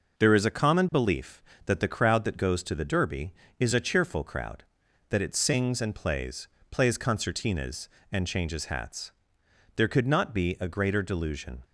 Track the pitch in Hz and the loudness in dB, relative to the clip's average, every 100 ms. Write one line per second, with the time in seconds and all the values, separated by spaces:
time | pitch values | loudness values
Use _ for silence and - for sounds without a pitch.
0 | _ _ 110 107 107 - 147 170 185 147 | _ _ 6 8 4 2 2 4 2 2
1 | 110 71 - - _ - - 98 101 - | 2 0 -4 -20 _ -14 -4 0 0 2
2 | 113 113 107 - 95 90 - 78 73 170 | 4 4 0 -2 0 0 -2 -6 -2 0
3 | 113 69 85 - - _ 120 120 - 185 | -2 -4 -10 -12 -20 _ 0 2 2 0
4 | 170 80 69 - 57 - _ _ _ _ | 0 -4 -6 -6 -8 -12 _ _ _ _
5 | _ 107 95 - - 127 127 123 110 - | _ -2 0 -2 0 2 0 -2 -4 -4
6 | 92 69 64 - - _ _ - 123 110 | -4 -2 -4 -10 -16 _ _ 0 2 2
7 | - 107 - - 117 85 64 - - _ | -2 -2 -4 -4 -2 -2 -4 -10 -14 _
8 | _ 101 90 95 85 80 - 67 57 - | _ -4 -2 -2 -2 -6 -6 -8 -8 -12
9 | - _ _ _ _ _ _ - 110 139 | -14 _ _ _ _ _ _ 0 2 2
10 | 123 156 196 104 87 92 92 101 98 101 | 2 0 0 0 -2 -2 -6 -2 0 0
11 | 92 90 80 73 - 62 - | -2 -4 -4 -6 -10 -14 -14